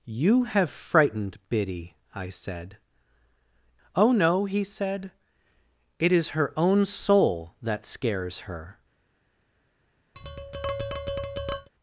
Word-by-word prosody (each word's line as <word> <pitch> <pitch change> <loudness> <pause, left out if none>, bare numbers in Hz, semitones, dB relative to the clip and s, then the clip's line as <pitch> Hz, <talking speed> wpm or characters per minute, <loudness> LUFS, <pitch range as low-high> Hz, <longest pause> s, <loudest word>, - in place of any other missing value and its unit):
You 180 - +3
have 200 -9 +1
frightened 110 - +2
Biddy," 90 -7 -3 0.2
I 95 -2 -7
said. 95 +1 -9 1.2
"Oh, 220 +6 +6
no," 185 0 +4
he 200 +1 -1
said, 195 -1 -4 0.9
"it 170 +2 +3
is 170 -3 +3
her 155 -1 -1
own 195 +5 +4
soul 195 - +2
that 110 -2 -3
scares 95 -5 -3
her." 85 +1 -12
150 Hz, 90 wpm, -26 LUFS, -, 1.2 s, Oh